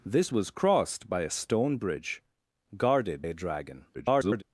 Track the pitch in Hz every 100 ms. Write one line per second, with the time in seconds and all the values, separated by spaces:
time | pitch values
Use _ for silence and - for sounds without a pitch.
0 | 98 135 185 117 95 - 190 180 87 -
1 | - 90 78 - - 110 139 131 101 73
2 | - - _ _ _ _ _ 101 123 139
3 | 101 73 82 82 90 76 71 65 - 64
4 | - 139 180 208 -